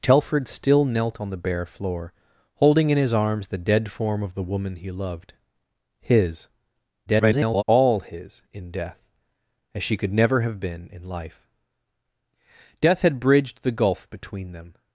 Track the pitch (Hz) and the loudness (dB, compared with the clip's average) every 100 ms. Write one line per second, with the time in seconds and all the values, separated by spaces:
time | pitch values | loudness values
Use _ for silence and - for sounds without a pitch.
0 | - 139 - 147 131 - 139 143 143 113 | 4 4 4 -4 -4 -4 2 2 2 0
1 | 113 - 101 92 92 87 90 - 98 87 | -2 -4 -8 -4 -4 -4 -6 -6 -6 -6
2 | 85 _ _ _ _ _ 147 151 156 143 | -8 _ _ _ _ _ 4 4 2 2
3 | 131 113 107 107 98 95 87 107 107 - | 2 0 0 -2 -6 -4 2 2 0 -4
4 | 110 104 101 92 90 98 98 87 92 92 | -4 -2 -4 -6 -4 -4 -6 -8 -10 -6
5 | 95 85 - _ _ _ _ _ _ _ | -6 -8 -14 _ _ _ _ _ _ _
6 | - 120 90 78 - _ _ _ _ _ | 2 4 4 -4 -18 _ _ _ _ _
7 | - 107 110 123 110 107 - 120 131 107 | -2 2 4 2 0 -2 2 4 4 0
8 | - 85 90 - _ 104 90 90 85 - | -4 -14 -14 -20 _ -14 -10 -8 -8 -12
9 | _ _ _ _ _ _ _ 101 - 107 | _ _ _ _ _ _ _ -10 -4 -4
10 | 101 104 113 131 117 104 92 85 90 92 | -2 2 2 2 -2 -4 -8 -8 -12 -16
11 | 90 87 82 _ _ _ _ _ _ _ | -10 -10 -10 _ _ _ _ _ _ _
12 | _ _ _ _ _ _ _ _ 156 180 | _ _ _ _ _ _ _ _ 2 4
13 | 180 135 127 143 135 - 131 117 107 90 | 2 2 4 4 2 -6 -6 0 0 0
14 | - 92 - 98 92 85 85 _ _ | -8 -18 -12 -10 -10 -12 -16 _ _